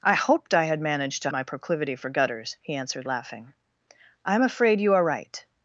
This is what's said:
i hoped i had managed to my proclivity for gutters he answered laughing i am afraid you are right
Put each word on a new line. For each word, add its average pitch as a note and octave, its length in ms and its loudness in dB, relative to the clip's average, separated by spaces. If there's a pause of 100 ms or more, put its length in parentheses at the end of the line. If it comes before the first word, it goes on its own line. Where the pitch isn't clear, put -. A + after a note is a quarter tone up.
i G3+ 120 4
hoped - 400 2
i E3 80 4
had D#3 180 0
managed C#3+ 400 -2
to C#3+ 100 -2
my C3+ 100 -4
proclivity C#3+ 540 -4
for C3 140 -8
gutters B2 520 -2
he D3+ 140 -8
answered C3 300 -8
laughing A#2+ 480 -8 (720)
i F#3+ 100 0
am A#3+ 60 4
afraid A3 400 4
you G3+ 120 4
are F#3 100 6
right C#3 420 -4 (200)